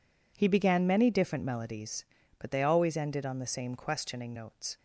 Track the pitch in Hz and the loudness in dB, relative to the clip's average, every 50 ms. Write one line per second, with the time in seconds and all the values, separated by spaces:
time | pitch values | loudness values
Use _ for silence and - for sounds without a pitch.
0 | _ _ _ _ _ _ _ - 208 196 196 196 190 190 180 180 180 185 185 208 | _ _ _ _ _ _ _ 2 2 4 4 4 4 4 4 4 4 4 4 6
1 | 240 247 202 196 180 - - 131 - 131 123 117 113 113 117 107 107 110 - - | 4 4 4 2 2 2 0 -4 -4 -4 -4 -4 -6 -8 -8 -10 -8 -8 -10 -12
2 | - _ _ _ _ _ _ _ - - - 135 139 147 165 170 175 165 147 160 | -12 _ _ _ _ _ _ _ -10 -4 -2 0 2 4 4 4 4 2 0 -2
3 | 147 147 143 147 139 135 131 131 127 117 - 135 127 123 127 - - - 156 156 | -4 -2 -4 -4 -4 -4 -4 -4 -6 -6 -6 -6 -6 -6 -8 -6 -6 -6 -6 -6
4 | - - - 123 120 120 120 113 113 107 _ _ - - - _ | -6 -8 -8 -8 -8 -10 -10 -12 -12 -14 _ _ -12 -12 -10 _